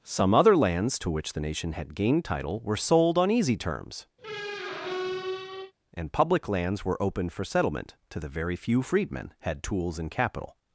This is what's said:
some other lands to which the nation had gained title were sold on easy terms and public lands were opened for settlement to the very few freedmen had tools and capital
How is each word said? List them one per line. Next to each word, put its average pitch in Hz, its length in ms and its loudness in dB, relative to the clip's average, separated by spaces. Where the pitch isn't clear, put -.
some 95 300 2
other 180 240 8
lands 101 420 2
to 87 120 -2
which 78 220 -4
the 76 80 -4
nation 78 320 -4
had 78 200 -8
gained 123 320 2
title 76 360 -4
were 107 160 0
sold 165 420 4
on 185 100 4
easy 202 260 4
terms - 520 -6
and 165 180 -8
public - 360 2
lands 95 380 0
were 92 160 0
opened 92 320 -2
for 98 100 -6
settlement 73 520 -2
to 87 100 -8
the 76 100 -8
very 82 260 -2
few 120 260 2
freedmen 160 580 -2
had 73 240 -4
tools 87 340 -2
and 80 140 -6
capital - 460 -4